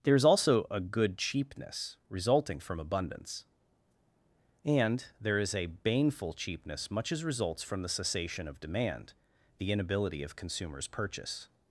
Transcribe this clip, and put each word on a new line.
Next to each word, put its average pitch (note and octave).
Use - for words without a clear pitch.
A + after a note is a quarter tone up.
There C#3+
is C3
also D3+
a G#2
good F#2+
cheapness, -
resulting G2
from E2+
abundance. F2+
And B2+
there G#2
is G2+
a F#2
baneful A2
cheapness -
much G#2+
as D#3+
results A#2
from F#2+
the F2
cessation F2
of D2
demand, D#2+
the F#2+
inability G2
of D2+
consumers E2
purchase. -